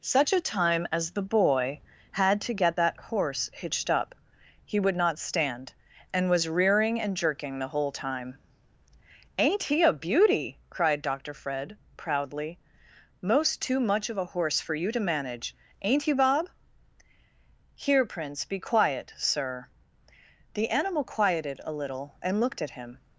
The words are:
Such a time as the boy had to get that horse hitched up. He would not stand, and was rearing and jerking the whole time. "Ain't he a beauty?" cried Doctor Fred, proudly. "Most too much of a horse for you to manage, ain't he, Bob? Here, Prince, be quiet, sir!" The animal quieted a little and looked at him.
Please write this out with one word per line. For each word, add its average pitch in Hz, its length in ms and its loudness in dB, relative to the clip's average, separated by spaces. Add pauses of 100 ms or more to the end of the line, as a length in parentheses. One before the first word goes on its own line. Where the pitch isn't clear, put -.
Such 285 300 2
a 370 80 4
time 170 500 2
as 165 200 -2
the 202 100 -2
boy 151 580 2 (300)
had 202 320 2
to 240 140 -4
get 175 240 2
that 170 220 2
horse 170 540 -2
hitched - 380 -6
up. 139 240 0 (480)
He - 160 -2
would 190 160 2
not 175 240 0
stand, 131 540 -4 (400)
and 185 160 2
was 175 180 4
rearing 202 540 2
and 196 160 -2
jerking 139 440 -2
the 135 80 -4
whole 143 240 0
time. 131 440 -6 (1000)
"Ain't 330 240 2
he 302 200 2
a 208 120 6
beauty?" 170 760 2
cried 156 320 0
Doctor 139 320 -4
Fred, 139 440 -6 (180)
proudly. 147 640 -4 (640)
"Most 247 400 2
too 262 180 -2
much 214 300 0
of 214 80 -4
a 180 140 -4
horse 165 280 0
for - 160 -4
you 170 160 -2
to 214 200 0
manage, 131 440 -4 (260)
ain't 269 220 0
he, 302 80 0
Bob? 269 380 2 (1200)
Here, 277 320 2
Prince, 147 380 -8
be 196 160 -6
quiet, 170 560 0
sir!" 127 520 -4 (880)
The 214 160 -2
animal 311 340 0
quieted 165 580 0
a - 80 -6
little 143 500 -6
and 196 200 0
looked 254 200 0
at 147 140 -6
him. 123 240 -12 (200)